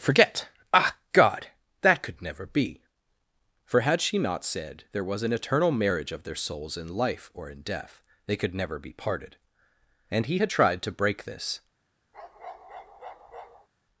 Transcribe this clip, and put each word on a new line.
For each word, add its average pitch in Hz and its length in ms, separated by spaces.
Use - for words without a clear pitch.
Forget! - 480
Ah - 220
God! 110 320
that 180 200
could - 220
never 87 240
be. - 340
For - 160
had 151 200
she - 160
not 101 260
said 78 500
there 101 100
was 101 180
an 113 100
eternal 139 380
marriage 98 420
of 80 120
their 80 120
souls 76 400
in 85 200
life 113 400
or 76 160
in 71 100
death - 400
they 104 100
could 92 200
never 80 240
be 65 140
parted? - 420
And 107 160
he 165 140
had 202 120
tried 92 360
to 101 80
break 101 320
this - 380